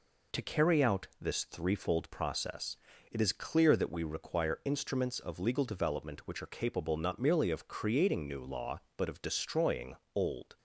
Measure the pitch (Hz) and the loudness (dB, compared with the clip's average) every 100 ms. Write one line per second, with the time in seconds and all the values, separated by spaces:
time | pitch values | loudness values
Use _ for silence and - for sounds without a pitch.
0 | _ _ _ - - - 160 160 127 98 | _ _ _ -6 -2 2 4 6 4 2
1 | - _ 82 - - - 87 101 - 82 | -2 _ -2 -2 -6 -2 0 2 2 0
2 | - - 73 71 - - - - - - | 0 -4 -2 -2 -6 -8 -10 -12 -18 -20
3 | - 107 107 - - 160 160 110 92 85 | -8 -2 0 -2 0 6 6 6 4 0
4 | 80 78 - 87 80 - - 143 - 131 | -2 -4 -2 0 0 0 -2 -4 -2 -2
5 | 127 - 73 82 98 127 123 95 82 73 | 0 -2 -8 -2 0 0 -2 0 0 0
6 | 73 73 - 85 - - 120 92 80 78 | -4 -10 -8 -10 -10 -4 -2 -2 0 0
7 | 87 - 135 170 101 78 - - 107 123 | 0 0 2 2 2 -2 -4 -4 0 2
8 | 190 113 73 69 65 65 120 69 _ - | 2 0 -2 -6 -6 -6 -4 -6 _ -4
9 | 85 - 80 - - 156 160 67 64 - | -4 -2 -4 -4 -2 0 2 0 -6 -14
10 | _ 101 87 64 - - | _ -2 0 -2 -10 -20